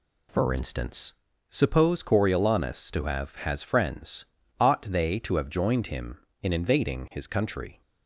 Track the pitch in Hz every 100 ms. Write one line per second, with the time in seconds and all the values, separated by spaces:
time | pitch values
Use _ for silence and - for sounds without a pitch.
0 | _ _ _ - 135 64 - - - -
1 | - _ _ _ _ - 139 160 165 175
2 | - 107 101 92 104 107 65 - - 80
3 | 73 69 69 - 78 73 - 123 82 65
4 | - - - _ _ _ 123 143 107 90
5 | 80 104 - 85 69 90 98 123 104 65
6 | 58 - _ _ 95 85 87 147 110 65
7 | 65 76 - - 107 - - - _ _